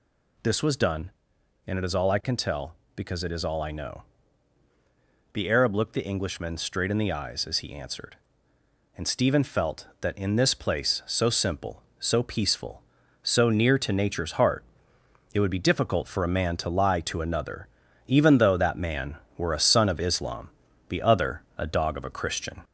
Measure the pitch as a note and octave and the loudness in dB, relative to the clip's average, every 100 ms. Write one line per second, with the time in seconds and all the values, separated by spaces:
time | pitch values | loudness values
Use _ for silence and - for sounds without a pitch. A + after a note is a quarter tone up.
0 | _ _ _ _ A#2 G#2 D3+ C3+ F#2+ D#2+ | _ _ _ _ -2 0 0 2 0 0
1 | E2 _ _ _ _ _ - F#2+ F#2 F#2 | -6 _ _ _ _ _ -4 -2 0 2
2 | F#2+ G2+ - B2 - D2 C#2+ - _ - | 2 2 0 -4 -2 -4 -6 -14 _ -12
3 | G2+ F2 E2+ E2+ E2 D#2+ D2+ D2+ C#2+ - | -6 -4 -4 -4 -4 -4 -4 -6 -10 -12
4 | - _ _ _ _ _ _ _ _ _ | -20 _ _ _ _ _ _ _ _ _
5 | _ _ _ - F#2 A#2 B2+ G2+ A2 - | _ _ _ -4 2 4 4 2 -2 -2
6 | F#2 G2 F#2+ - E2+ E2 - - F#2 G#2 | -4 -4 -4 -4 -6 -6 -4 -2 0 0
7 | G#2+ D2+ B1+ B1 - - - C#2+ C2 - | 0 -2 -6 -8 -4 -4 -6 -12 -12 -12
8 | - - _ _ _ _ _ _ _ - | -14 -20 _ _ _ _ _ _ _ -8
9 | F2+ - C3 D3 C3+ - D#2+ - - _ | -6 2 4 4 2 -2 -2 -4 -16 _
10 | F2+ F#2+ G2 G#2+ C3 - - D#2 C2+ - | -6 -2 0 2 2 0 -2 -2 -2 -4
11 | - - A#2 - G2+ D2+ A1 - _ _ | -6 -2 0 0 -2 -4 -8 -12 _ _
12 | - A#2 B2 - G2+ - - - _ _ | 0 0 0 -2 -2 -2 -6 -14 _ _
13 | _ _ - - A#2+ G#2+ A#2+ C3+ - G2 | _ _ 0 2 4 4 4 4 2 0
14 | G2+ - D#2 - A2+ - - _ _ _ | 0 -2 -6 2 2 2 -12 _ _ _
15 | _ _ _ G#2 G2+ F#2 A#2+ E3+ A#2 F2+ | _ _ _ 0 0 2 2 2 0 -2
16 | - - F2 F#2 F2+ E2+ F2 F2 G2 F2+ | -2 -2 0 0 0 -2 -2 2 2 2
17 | E2 F2 D#2+ E2 C#2 G1+ - _ _ _ | -2 -4 -2 -4 -6 -12 -16 _ _ _
18 | - C3+ D#3 C3+ G#2+ F2+ F2 - E2+ D2 | 2 4 6 8 6 6 2 0 -4 -4
19 | C#2 D2+ _ - E2+ D2+ - A#2 G#2 E2 | -6 -10 _ -6 -2 0 2 4 4 2
20 | F2 - B1 A#1+ - _ _ _ _ F2+ | -2 -2 -4 -8 -14 _ _ _ _ 0
21 | A2 G#2+ C#2 D#2+ _ - D#2+ F2 D#2 C#2+ | 4 4 2 -4 _ -8 -2 0 0 -4
22 | C2 - D2+ - - - - | -10 -6 -6 -4 -8 -14 -18